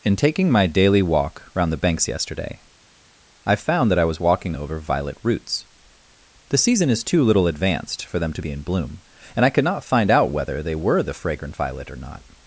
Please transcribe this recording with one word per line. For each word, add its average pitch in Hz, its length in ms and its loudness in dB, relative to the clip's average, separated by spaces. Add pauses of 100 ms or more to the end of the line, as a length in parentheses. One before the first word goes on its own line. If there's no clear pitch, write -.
In 98 120 2
taking 160 340 2
my 107 160 4
daily 98 380 4
walk 78 400 0 (100)
round 87 180 0
the 78 60 -2
banks 82 300 0
yesterday, - 560 -8 (800)
I 101 100 4
found 151 360 0
that 87 80 4
I 82 60 4
was 80 140 -2
walking 87 360 2
over 73 240 -6
violet 71 420 -4
roots. - 460 -4 (840)
The 143 80 0
season 196 320 2
is 113 140 0
too 165 200 2
little 101 240 4
advanced 82 600 -2
for 90 120 -4
them 80 140 -2
to - 80 -6
be 80 140 -6
in 71 100 -8
bloom, 85 380 -4 (340)
and 120 100 2
I 135 60 2
could 135 140 2
not 180 180 -2
find 110 300 2
out 120 180 4
whether 71 320 -4
they 80 140 -4
were 123 260 0
the 76 120 -4
fragrant 73 420 -6
violet 67 340 -6
or 67 80 -12
not. 64 260 -14 (240)